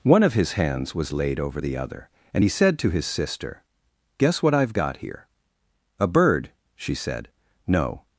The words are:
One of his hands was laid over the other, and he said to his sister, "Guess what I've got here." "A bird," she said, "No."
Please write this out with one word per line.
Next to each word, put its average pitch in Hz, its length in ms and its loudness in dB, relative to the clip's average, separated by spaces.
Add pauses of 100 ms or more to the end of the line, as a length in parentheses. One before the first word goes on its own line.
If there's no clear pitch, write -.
One 185 200 8
of 160 100 4
his 101 200 2
hands 69 420 -2
was 78 180 -4
laid 71 280 -2
over 71 200 -4
the 67 200 -6
other, - 320 -10 (240)
and 98 100 2
he 104 80 4
said 190 300 2
to 107 100 0
his 82 160 -2
sister, - 580 -8 (540)
"Guess 151 240 0
what 151 120 2
I've 135 200 0
got 73 240 -2
here." - 300 -14 (720)
"A 101 80 0
bird," 87 440 2 (240)
she - 200 -6
said, 58 340 -8 (380)
"No." 80 380 0 (140)